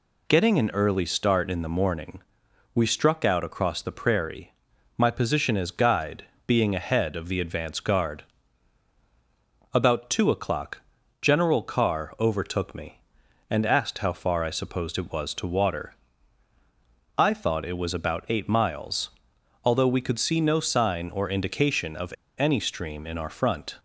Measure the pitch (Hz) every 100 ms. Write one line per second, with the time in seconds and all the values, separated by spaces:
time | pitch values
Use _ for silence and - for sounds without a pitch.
0 | _ _ _ 156 226 190 110 101 104 95
1 | 85 - 104 95 87 87 82 85 95 82
2 | 78 - _ _ _ _ _ - 113 -
3 | 151 156 113 90 82 - 92 80 - -
4 | 123 104 80 - - _ _ _ _ -
5 | 120 117 117 147 - 104 87 - 120 95
6 | 78 78 - _ - 117 107 92 - 127
7 | 82 82 85 92 85 85 80 - - 98
8 | 80 76 - _ _ _ _ _ _ _
9 | _ _ _ _ _ _ _ 123 123 120
10 | - - 202 104 - 78 71 - _ _
11 | _ _ - 147 175 131 98 - 104 80
12 | 78 - 113 101 - 101 92 - 78 -
13 | _ _ _ _ _ 110 107 139 - -
14 | 92 85 92 85 80 - 90 95 82 -
15 | 87 80 76 - 90 90 98 78 - _
16 | _ _ _ _ _ _ _ _ _ _
17 | _ - 180 214 - 80 78 90 87 87
18 | 82 82 - 113 95 113 101 73 - -
19 | - _ _ _ _ _ 123 120 131 127
20 | 127 117 - 165 156 156 - 123 110 85
21 | 85 98 95 98 92 - 143 - 82 78
22 | 90 - _ - 147 123 - - 82 76
23 | 78 82 78 - 123 101 - -